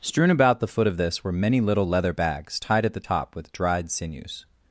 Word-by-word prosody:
Strewn 170 +4 +3
about 130 -8 +5
the 115 - -2
foot 110 0 +1
of 95 -5 -2
this 85 -1 -2
were 95 - -4
many 105 +8 +2
little 105 -3 +1
leather 90 +1 +1
bags 80 -4 -3
tied 110 +1 +1
at 110 - -1
the - - -8
top - - -4
with - - -13
dried 90 -2 -2
sinews. 80 -5 -7
95 Hz, 230 wpm, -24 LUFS, 85-110 Hz, -, about